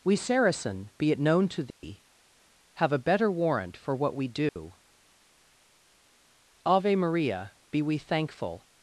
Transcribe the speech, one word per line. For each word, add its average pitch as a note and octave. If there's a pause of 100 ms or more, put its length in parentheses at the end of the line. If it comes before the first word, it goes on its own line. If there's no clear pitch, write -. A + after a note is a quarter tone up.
We, F#3+
Saracen, E3+
be D3+
it C3
known D#3+
to E3+
thee, - (760)
have D#3
a D3
better G3
warrant D#3
for -
what C3+
we C3+
do A2 (1900)
Ave F#3+
Maria! D#3+ (220)
be D3+
we D3+
thankful." D3 (180)